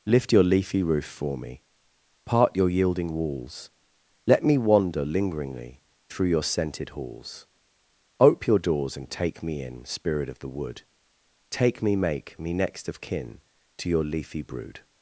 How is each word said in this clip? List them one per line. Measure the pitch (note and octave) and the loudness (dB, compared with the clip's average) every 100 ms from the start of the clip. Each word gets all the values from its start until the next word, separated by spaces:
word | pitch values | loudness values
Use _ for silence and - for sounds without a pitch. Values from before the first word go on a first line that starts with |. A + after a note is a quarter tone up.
Lift | - A#2+ - | 4 2 6
your | G#2+ | 6
leafy | F2+ F#2+ F#2+ G2 | 6 4 2 -2
roof | E2+ D2+ | 2 0
for | C#2 - D2 C2+ | -2 -8 -6 -6
me, | B1 B1+ _ _ _ _ _ _ | -10 -14 _ _ _ _ _ _
Part | - A#2 A#2+ | -2 2 4
your | F#2 F#2 | 4 2
yielding | F2+ F#2 F2+ E2+ | 2 0 0 -4
walls, | D#2+ D#2+ C#2 B1 - - _ _ _ _ _ | -4 -4 -6 -10 -16 -20 _ _ _ _ _
Let | - C3 | 2 2
me | D3+ C#3+ | 4 2
wander | A2 G#2 F#2 D2+ | 6 4 4 -2
lingeringly | C#2+ F2 G2 D#2 C#2 B1+ A#1+ C2 _ _ _ | -2 0 -2 -4 -6 -10 -14 -18 _ _ _
Through | - F#2 | -4 0
your | D#2+ | 0
scented | - - D#2 - D2 | 0 -4 -4 -6 -10
halls. | D2 B1+ A1+ A1+ - _ _ _ _ _ _ _ _ | -10 -12 -12 -16 -20 _ _ _ _ _ _ _ _
Ope | C3+ - - | 6 6 2
your | G#2 | 2
doors | E2+ D2+ C#2 C#2 | 2 0 -2 -8
and | C2 | -12
take | - F2 - | -4 -4 -4
me | E2 D2 | -6 -6
in, | B1+ B1 | -8 -12
Spirit | A#1+ - E2+ D2+ C2 | -12 -6 -4 -2 -4
of | B1+ | -8
the | C2+ | -12
wood; | C2+ C2 A#1+ _ _ _ _ _ _ _ | -8 -8 -10 _ _ _ _ _ _ _
Take | - B2 - | 0 0 2
me | G#2+ G2+ | 0 2
make | F2+ C#2+ - - | 0 -2 -10 -10
me | E2 | -6
next | F2 F#2+ - - | -2 -4 -4 -12
of | - | -12
kin | - E2+ A#1+ A1 _ _ _ - | -8 -8 -8 -16 _ _ _ -10
To | F2+ | -2
your | E2 | 0
leafy | D2+ D#2 C#2+ D#2+ | 0 -4 -6 -10
brood. | C#2 B1+ A1 - _ _ | -8 -12 -12 -16 _ _